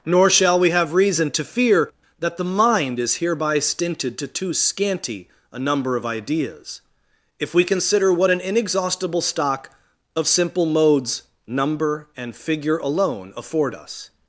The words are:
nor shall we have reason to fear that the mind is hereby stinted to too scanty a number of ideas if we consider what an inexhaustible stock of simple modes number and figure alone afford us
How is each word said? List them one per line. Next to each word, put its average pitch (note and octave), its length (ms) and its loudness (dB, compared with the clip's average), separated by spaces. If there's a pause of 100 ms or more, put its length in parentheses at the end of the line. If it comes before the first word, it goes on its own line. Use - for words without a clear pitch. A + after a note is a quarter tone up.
nor F3+ 240 6
shall F3+ 300 4
we F3+ 120 4
have E3+ 220 0
reason E3+ 380 2
to D#3 120 -4
fear A3 480 2 (280)
that E3+ 180 -4
the - 60 -4
mind F#3 560 0
is A#2+ 180 -2
hereby D3+ 420 0
stinted C#3+ 580 -4
to C#3+ 100 -8
too F#3 260 -6
scanty F3 720 -4 (240)
a B2 80 -12
number C3 360 0
of A2+ 100 -4
ideas A2+ 760 -6 (580)
if D3 140 -4
we F3 100 6
consider F#3+ 500 2
what F#3 180 4
an F3+ 100 2
inexhaustible F#3 800 -2
stock C#3 500 -2 (440)
of D#3+ 120 -2
simple F3 380 0
modes D#3 580 2 (240)
number D3+ 680 -2
and A#2+ 200 -10
figure D#3 420 -2
alone C#3 580 -2
afford C3+ 380 -2
us - 360 -16 (180)